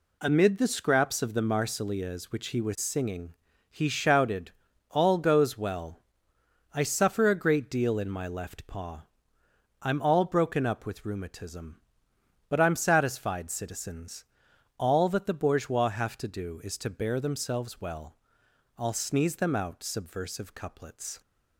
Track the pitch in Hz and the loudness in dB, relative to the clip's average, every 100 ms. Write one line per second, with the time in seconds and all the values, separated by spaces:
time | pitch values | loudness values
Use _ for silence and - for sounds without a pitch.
0 | _ _ 147 151 196 196 254 - - 135 | _ _ 2 6 6 4 -2 0 2 4
1 | 135 - 120 113 110 110 113 - 104 101 | 4 0 -2 0 2 2 0 -4 -4 -4
2 | 92 90 - - - 123 107 101 - 147 | -4 -8 -8 -8 -4 -4 -2 -2 -2 -2
3 | 120 90 85 - _ _ _ - 156 - | -2 -4 -10 -16 _ _ _ -4 -2 2
4 | 160 143 123 95 85 _ _ _ _ 143 | 6 6 6 -2 -6 _ _ _ _ 2
5 | 180 180 160 151 139 107 104 92 82 85 | 4 4 4 6 4 0 -4 -4 -8 -14
6 | _ _ _ _ _ _ _ 147 143 - | _ _ _ _ _ _ _ -4 -2 2
7 | 196 - 220 185 160 151 123 127 120 107 | 2 4 2 4 2 2 0 0 0 0
8 | 98 95 90 90 85 - - 101 87 78 | -2 -4 -4 -6 -8 -12 -12 -10 -10 -12
9 | - _ _ _ _ _ _ _ 131 143 | -18 _ _ _ _ _ _ _ -2 0
10 | 147 165 175 175 165 151 127 107 107 98 | 4 4 4 2 2 2 0 -2 -6 -8
11 | 104 101 90 - 87 85 82 78 _ _ | -6 -6 -8 -12 -14 -12 -14 -16 _ _
12 | _ _ _ _ _ 147 165 165 - 165 | _ _ _ _ _ 2 4 2 4 4
13 | 135 - 107 92 85 - 95 90 - 82 | 4 -4 -6 -6 -8 -10 -8 -10 -10 -12
14 | 85 - _ _ _ _ _ - 127 147 | -14 -18 _ _ _ _ _ -2 2 4
15 | 180 190 190 160 147 143 - 123 120 107 | 4 2 -2 0 2 2 2 2 2 0
16 | 113 - 113 95 87 82 101 - 113 90 | -6 -4 -8 -6 -8 -8 -10 -8 -8 -4
17 | 110 127 143 143 - 123 120 - 90 78 | -2 -2 -4 -4 -4 -4 -6 -10 -8 -8
18 | 78 _ _ _ _ _ _ - 117 113 | -12 _ _ _ _ _ _ -6 -4 -4
19 | - 139 165 - 175 123 90 85 - 110 | 0 2 0 0 -2 0 -4 -8 -8 -8
20 | 85 98 90 - 98 - 87 - 82 - | -8 -8 -8 -8 -12 -12 -14 -14 -20 -14
21 | - - _ _ _ | -12 -14 _ _ _